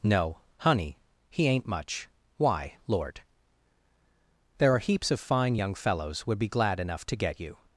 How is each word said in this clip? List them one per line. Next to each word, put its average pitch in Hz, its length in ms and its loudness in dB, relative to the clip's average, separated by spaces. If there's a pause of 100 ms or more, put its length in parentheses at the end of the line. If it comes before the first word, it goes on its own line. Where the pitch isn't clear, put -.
No, 92 360 2 (180)
honey, 101 400 0 (320)
he 165 180 0
ain't 131 200 0
much! - 420 -6 (280)
Why, 85 400 0 (100)
Lord, 80 340 -2 (1400)
there 135 160 6
are 127 80 4
heaps - 320 0
of 135 80 0
fine 127 380 0
young 98 180 -2
fellows 80 540 -4
would 107 100 0
be 110 100 -2
glad 101 320 0
enough 87 260 -4
to - 100 -6
get 95 240 -4
you! 80 180 -12 (180)